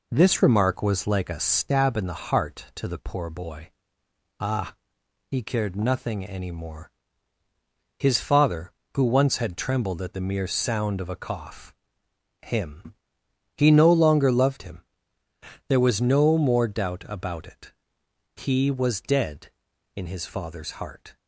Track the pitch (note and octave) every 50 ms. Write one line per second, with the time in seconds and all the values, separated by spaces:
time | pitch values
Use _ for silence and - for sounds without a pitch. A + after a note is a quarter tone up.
0 | _ _ A#2 B2 F3 F#3+ - - - D3+ A#2 G#2 F#2+ F#2 F#2 - - G#2 G2+ -
1 | - G#2 G#2 G2 F#2 - E2+ D#2+ - - - - - _ C#3 C3+ C3+ C3+ A2+ A2
2 | F#2+ F2+ E2+ - - - - A2+ D#2 D#2 _ - - - _ - - F2+ F2 D#2+
3 | _ - - F#2+ E2+ E2 D#2+ F2 F2 E2 D#2 D#2+ D#2+ - _ _ _ _ _ _
4 | _ _ _ _ _ _ _ _ - G#2 G#2+ G#2 F#2 - - _ _ _ _ _
5 | _ _ _ _ _ _ - C3 A#2 - - A#2 G#2+ G2+ F2+ G2+ G#2+ B2 C3 B2+
6 | - A#2+ A2 G2+ F#2 F#2+ G2 F#2+ F#2 F2+ E2+ E2 E2 D#2+ D#2 D#2+ D#2+ - _ _
7 | _ _ _ _ _ _ _ _ _ _ _ _ _ _ _ _ _ _ _ _
8 | - C#3 A#2+ - - - D3 D3 D3 A#2+ F2 D#2+ E2 - _ _ _ _ _ C#3
9 | C3 A#2+ A#2 C3+ C#3+ C#3 - - A#2+ G#2+ F2 - - - C3 C3 A2 F#2+ F2+ E2
10 | F#2 F2+ _ F#2+ F#2 F#2+ G2 G2 F#2+ F2+ - - - - A2+ G#2+ G#2+ G#2 G2+ F#2
11 | F2+ E2+ F#2 - - - G#2 E2 D2+ - - - - - _ _ _ _ _ _
12 | _ _ _ _ _ _ _ _ - - A#2+ A2+ F2+ D2+ D2 E2 - - - _
13 | _ _ _ _ _ _ _ _ _ _ _ - D3 D3+ D3+ D3+ D#3 E3+ F3 E3
14 | D#3+ D#3 D#3 D3+ C#3 C3 B2 A#2+ B2+ C#3 C3+ - - E2+ E2 D#2+ _ _ _ _
15 | _ _ _ _ _ _ _ _ - - - _ _ _ C3+ B2+ B2 B2+ A2 G2
16 | A#2+ B2 C3+ C#3+ D3 D#3 D#3+ D#3+ D3+ C3 A#2+ A#2+ A#2+ A2 G2+ A2 G2+ F2+ F2+ F2+
17 | - - G#2+ F#2 - F#2 F2 E2 D#2+ - - _ - - _ _ _ _ _ _
18 | _ _ _ _ _ _ _ - - C3+ C3 C3 C3+ C#3 C3+ B2+ B2+ B2 A2 -
19 | _ - C#3 C#3 A2+ D#2+ D2+ D#2 - - _ _ _ _ _ _ _ _ _ G2+
20 | F#2 D#2+ F#2+ F2 - - - G#2 E2+ D#2+ D#2+ D#2+ D#2 - - - F2+ E2 - -
21 | _ - _ _ _